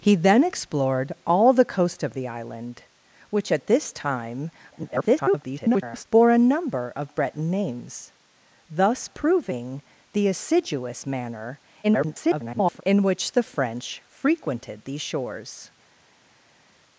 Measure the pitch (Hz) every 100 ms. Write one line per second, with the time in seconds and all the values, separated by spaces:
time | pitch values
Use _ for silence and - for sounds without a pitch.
0 | 208 196 185 220 349 - - 147 135 131
1 | 135 - - 180 240 254 247 - 175 -
2 | 135 135 123 120 117 117 120 123 _ _
3 | _ _ - 208 - 151 - 254 - -
4 | 147 127 117 123 160 _ - - 147 -
5 | 208 302 320 370 131 139 226 247 - 117
6 | - 226 233 240 240 294 339 139 123 -
7 | 147 - 135 151 160 190 180 120 117 -
8 | - _ _ _ _ _ _ 156 196 254
9 | - - 294 359 - 123 123 139 _ _
10 | _ 208 202 180 - 339 - 139 123 120
11 | 139 135 120 113 113 139 _ _ 214 214
12 | 156 - 214 156 117 208 185 - - 202
13 | 196 180 - - 226 - 127 117 - -
14 | _ _ 277 330 - 120 - 107 135 143
15 | - 151 120 95 113 - - _ _ _
16 | _ _ _ _ _ _ _ _ _